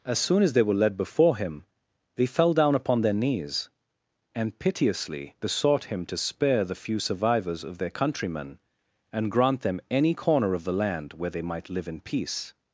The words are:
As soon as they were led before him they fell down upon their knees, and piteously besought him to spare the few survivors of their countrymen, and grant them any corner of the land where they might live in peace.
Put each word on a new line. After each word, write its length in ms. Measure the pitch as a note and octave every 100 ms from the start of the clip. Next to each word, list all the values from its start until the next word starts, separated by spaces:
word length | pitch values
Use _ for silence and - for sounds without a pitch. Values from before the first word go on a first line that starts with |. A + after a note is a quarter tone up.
As 140 | - A#2+
soon 220 | - F#3
as 120 | F#3+
they 100 | B2
were 100 | G#2
led 240 | G2+ G#2+ F#2+
before 400 | F#2+ - E3 G#2+
him 280 | F#2 D2 - _ _ _ _
they 100 | -
fell 280 | B2+ - E3+
down 220 | D#3+ D3
upon 260 | C#3 - A#2+
their 120 | A2
knees, 560 | G#2 B2+ A2+ C#2+ - - _ _ _ _ _ _
and 240 | - A2 -
piteously 760 | F#3 - B2 F2+ - D2 C#2+ _
besought 460 | G#2 - C#3+ C#3+
him 200 | - G2 E2+
to 100 | F2
spare 460 | - - C#3 B2
the 100 | F2+
few 240 | - - A2
survivors 680 | - F#2 A2 A#2 F2+ E2
of 140 | D2+ F2
their 120 | F2
countrymen, 680 | - C#3 C#3+ G2 D#2 C#2 D2 _ _ _ _ _
and 200 | A2 A2
grant 300 | A#2+ C3 C3
them 180 | G2+ F#2 _
any 240 | C3 D#3
corner 400 | E3 - D3 G2+
of 100 | F2+
the 80 | E2+
land 420 | F#2 G#2 E2+ C#2+
where 160 | D#2 F2
they 120 | E2
might 280 | E2+ E2 -
live 180 | F#2 E2+
in 120 | D#2
peace. 540 | - C#3 D#2 - - _ _